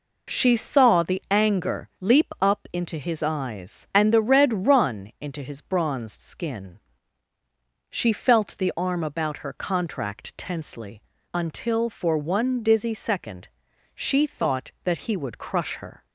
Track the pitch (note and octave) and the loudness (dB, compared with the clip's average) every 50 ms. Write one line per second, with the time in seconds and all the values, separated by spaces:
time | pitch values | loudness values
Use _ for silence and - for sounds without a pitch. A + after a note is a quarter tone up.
0 | _ _ _ _ _ - - - - B3 A#3+ A3 - - - C#4+ C4 A#3+ F#3+ E3+ | _ _ _ _ _ -8 -4 2 4 4 4 2 0 2 4 6 6 8 6 4
1 | E3+ - F#3 F#3+ _ _ G3+ G#3 G#3+ G#3+ G#3 F#3 - C3+ G#2+ E2 - _ _ _ | 4 2 -2 -4 _ _ 2 2 4 2 0 0 -2 -2 -4 -6 -8 _ _ _
2 | F#3 G3 B3 D4 D4+ _ - _ - G3 G#3 _ _ - - F3 F3+ - - D3+ | 2 4 4 4 4 _ -2 _ 2 2 2 _ _ -6 -4 -4 -4 -4 -6 -6
3 | C3 F3 E3 D3+ D#3 D3+ D#3+ D3 C3+ B2 A2 G2 F2+ - - - - _ - G3+ | -4 -4 -4 -2 -2 -2 -2 -2 -4 -4 -6 -6 -8 -12 -14 -18 -20 _ 2 4
4 | G#3 G#3+ A3 A3+ G#3+ A3 C4 C#4 C#4+ C4 A#3 F#3+ F#3+ B3 C#4+ B3+ F3+ C3 A2+ G2+ | 4 6 4 2 4 4 6 6 6 4 2 0 4 4 6 6 4 2 -2 -6
5 | F#2+ G#2 _ _ - D3 C#3 D3+ C3 C3 C#3+ C#3+ _ _ F#3+ F3+ E3 D3+ C#3 B2 | -10 -12 _ _ -10 -8 -6 -8 -8 -8 -8 -10 _ _ -2 0 0 0 -2 -4
6 | A#2 G#2+ - - - - - - F3 D#3 B2+ G2+ G2 F#2+ F2 G2 _ _ _ _ | -6 -8 -10 -14 -14 -14 -10 -8 -6 -6 -6 -8 -10 -12 -16 -20 _ _ _ _
7 | _ _ _ _ _ _ _ _ _ _ _ _ _ _ _ _ _ _ - - | _ _ _ _ _ _ _ _ _ _ _ _ _ _ _ _ _ _ -6 0
8 | - A#3 G#3+ - - - A#3+ A3 G#3 - - - F#3+ F3+ - - F#3 F#3 F3+ F3 | 0 0 0 2 4 4 4 4 4 -2 -4 -4 -4 -2 -2 -2 -2 -2 -2 -2
9 | E3 D3+ D3 E3+ D#3+ D#3 D3 - - C#3 - _ - - G3 F3+ F3 - - - | -4 -4 -4 -4 -4 -4 -4 -6 -10 -10 -10 _ -6 -2 -2 -2 -2 -2 -4 -4
10 | A2+ G#2 G2+ - - - _ - - - F3+ E3 D3+ - - A#2+ A2 G2+ G#2+ A2 | -4 -6 -6 -8 -12 -14 _ -12 -8 -6 -6 -6 -6 -8 -10 -10 -10 -12 -12 -16
11 | _ _ _ _ _ _ - F3 E3+ D#3+ - - - A#3 A3+ A3+ A#3 A3+ - - | _ _ _ _ _ _ -4 -4 -4 -4 -6 -4 -4 -2 0 0 -2 -4 -4 -2
12 | - E3+ D#3+ D3+ D3 D#3 F#3 G#3 B3 C4 B3+ B3 G#3+ A3 A3 G#3+ A3+ A#3 A3 - | 0 0 0 0 0 0 -2 0 0 0 -2 0 2 2 2 2 2 -4 -4 -4
13 | - - G#3 F#3+ - - F#2 F2+ - - _ _ _ _ _ _ _ _ _ - | -2 -2 -2 -2 -4 -10 -12 -12 -14 -18 _ _ _ _ _ _ _ _ _ -6
14 | - - - C#4 D4+ - - - E3+ D#3 C3 C3 - - _ _ _ F3+ E3+ - | -4 0 2 2 2 0 0 -2 0 0 0 -2 -4 -10 _ _ _ -2 -2 -2
15 | - - G#3+ F3 C#3+ B2 A#2 - - - - - - - - - - F#2+ - - | -2 -4 -4 -2 -4 -6 -6 -8 -10 -4 -2 -2 -2 -4 -8 -10 -10 -14 -14 -18
16 | _ _ | _ _